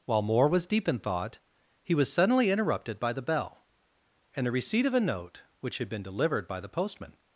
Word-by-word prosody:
While 110 -3 +1
Moore 115 +6 +5
was 175 +2 +1
deep 215 0 0
in 120 - +1
thought, 90 -1 -4 0.4
he - - 0
was 145 -5 +3
suddenly 220 +6 +5
interrupted 190 - 0
by 120 0 -1
the 135 - -6
bell, 155 +4 -3 0.7
and 130 -2 -1
the - - -1
receipt 215 - +1
of 270 -2 +1
a - - +6
note 90 - -4 0.2
which - - -5
had - - -5
been 105 -3 -6
delivered 100 +12 -1
by 95 -1 -6
the 100 +1 -12
postman. 195 - -6
135 Hz, 210 wpm, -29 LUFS, -, 0.7 s, a